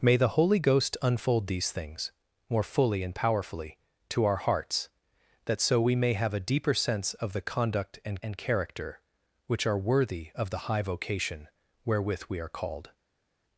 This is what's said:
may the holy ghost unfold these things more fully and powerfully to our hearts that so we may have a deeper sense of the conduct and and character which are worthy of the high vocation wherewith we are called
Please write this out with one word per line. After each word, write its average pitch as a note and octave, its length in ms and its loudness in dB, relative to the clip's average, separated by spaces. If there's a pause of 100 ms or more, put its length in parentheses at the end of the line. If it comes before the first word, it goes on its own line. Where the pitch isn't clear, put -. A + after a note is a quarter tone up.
may B2 140 6
the B2 120 4
holy F#3 280 4
ghost C#3 460 2
unfold A#2+ 420 2
these F#2 260 -2
things D#2+ 400 -8 (380)
more A2+ 140 2
fully G#2+ 400 2
and F2+ 100 -4
powerfully F#2+ 640 -2 (320)
to A2+ 160 2
our G2+ 120 4
hearts - 520 -2 (560)
that A2+ 160 0
so B2 180 4
we A#2+ 160 4
may B2 180 2
have G#2 200 0
a G#2 60 -2
deeper C3+ 340 0
sense G#2 420 -2
of G2 180 -4
the G2 80 -2
conduct G#2+ 600 -2
and G2+ 180 -6
and G#2+ 160 -6
character F2 680 -4 (440)
which - 220 -2
are G#2 100 2
worthy G2+ 580 0
of G#2+ 140 -4
the F#2 160 -6
high A2 160 0
vocation F#2 680 -6 (360)
wherewith G#2 440 0
we F#2 100 -4
are E2 100 -6
called D#2+ 420 -8 (680)